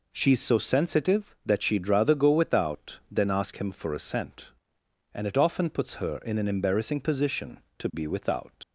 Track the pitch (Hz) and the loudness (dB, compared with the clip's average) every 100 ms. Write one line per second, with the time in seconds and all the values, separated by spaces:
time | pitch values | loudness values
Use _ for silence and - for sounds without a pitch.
0 | _ - 139 127 - 113 - 131 170 156 | _ -2 2 2 4 2 4 2 2 0
1 | 160 208 - _ - 104 - 104 92 101 | 2 0 -2 _ 0 0 2 0 2 2
2 | 117 151 143 156 160 107 80 76 - - | 4 4 4 4 2 2 0 -4 -12 -20
3 | _ 107 101 98 98 - 101 - 82 76 | _ -2 0 0 -2 -4 -8 -4 -6 -4
4 | - 120 71 - - _ _ _ _ _ | -4 -6 -6 -12 -20 _ _ _ _ _
5 | _ 107 104 135 165 - 170 - 127 - | _ -8 -2 2 2 2 -2 -2 -6 -4
6 | 87 69 - 107 104 98 95 101 113 147 | -4 -4 -4 -2 0 0 0 0 -2 -4
7 | 143 139 139 - - - _ _ - 80 | -2 -2 -2 -2 -8 -14 _ _ -6 -4
8 | 78 95 - 69 - _ - | -4 -2 -2 -4 -6 _ -20